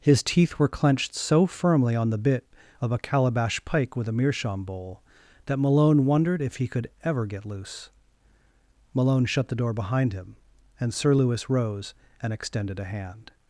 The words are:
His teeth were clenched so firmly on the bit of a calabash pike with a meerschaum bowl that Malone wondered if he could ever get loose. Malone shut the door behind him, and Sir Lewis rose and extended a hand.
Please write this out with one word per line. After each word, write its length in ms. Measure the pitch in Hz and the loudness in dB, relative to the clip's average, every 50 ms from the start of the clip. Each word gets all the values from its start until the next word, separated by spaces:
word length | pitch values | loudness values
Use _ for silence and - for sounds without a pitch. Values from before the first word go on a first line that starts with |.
His 220 | - 147 143 117 - | 6 6 4 4 4
teeth 340 | - - 175 175 - - | 2 4 4 4 4 2
were 100 | - 147 | 0 0
clenched 480 | 135 - - - 147 135 131 - - - | 0 0 2 2 2 4 2 -2 -8 -8
so 300 | - - - 156 160 190 | -10 -2 2 4 4 4
firmly 500 | 175 - - - 175 165 143 123 120 117 | 2 0 0 2 2 4 4 2 2 0
on 140 | 117 113 113 | 0 0 0
the 80 | 110 | -2
bit 280 | 107 110 139 135 123 _ _ _ _ - _ _ _ | 0 0 0 0 0 _ _ _ _ -20 _ _ _
of 120 | 127 117 120 | -4 -2 -2
a 40 | |
calabash 600 | 120 - - - 139 127 127 117 123 117 110 - - _ | -4 -4 -2 0 2 2 2 2 0 -2 -2 -4 -6 _
pike 300 | - - 156 127 - - | -2 0 0 0 -2 -4
with 100 | 123 113 | -6 -4
a 60 | 113 110 | -2 -2
meerschaum 500 | 117 127 143 131 - - 113 98 98 95 | 0 0 0 0 -2 -4 -6 -6 -6 -8
bowl 380 | 95 95 92 92 92 90 - _ _ _ _ _ _ _ _ _ | -8 -10 -12 -12 -14 -16 -18 _ _ _ _ _ _ _ _ _
that 120 | - 139 135 | -6 -2 0
Malone 460 | 139 139 139 147 151 151 156 147 131 | 2 4 4 6 6 6 6 4 4
wondered 360 | 135 147 151 160 170 180 170 | 4 2 2 2 0 0 -2
if 180 | 139 123 - | -4 -6 -4
he 100 | - 127 | -4 -6
could 200 | 120 - 127 117 - _ _ | -4 -4 -6 -6 -6 _ _
ever 240 | - 165 156 127 110 | -6 -4 -4 -2 -4
get 180 | 101 104 98 107 | -6 -8 -10 -10
loose. 460 | 104 104 98 98 - - - - - _ _ _ _ _ _ _ _ _ _ _ _ _ _ _ _ _ _ _ _ - | -10 -12 -12 -12 -14 -16 -16 -18 -20 _ _ _ _ _ _ _ _ _ _ _ _ _ _ _ _ _ _ _ _ -2
Malone 320 | 131 127 131 135 131 127 | 0 2 2 2 2 0
shut 220 | 117 - 143 123 | 0 0 -2 -2
the 80 | - 123 | -2 -4
door 180 | 113 123 117 110 | -4 -2 -2 -4
behind 400 | 110 95 92 127 131 131 120 98 | -4 -4 -2 -2 0 0 0 -2
him, 220 | 95 90 98 104 _ _ _ _ _ _ _ _ _ | -6 -12 -16 -20 _ _ _ _ _ _ _ _ _
and 140 | 123 117 107 | -6 -6 -4
Sir 220 | - - 147 139 | 0 2 4 4
Lewis 340 | 135 131 123 120 107 - - | 4 4 2 0 -2 -2 -2
rose 460 | 131 127 120 110 101 101 98 - - _ _ _ _ _ | 0 0 0 -2 -4 -8 -10 -12 -16 _ _ _ _ _
and 100 | - 113 | -6 -6
extended 460 | 110 107 - - - 113 101 95 95 95 | -6 -6 -8 -6 -6 -4 -4 -4 -6 -8
a 60 | 98 | -8
hand. 460 | 92 101 104 95 90 90 110 110 - _ _ _ | -8 -8 -8 -8 -10 -12 -16 -20 -20 _ _ _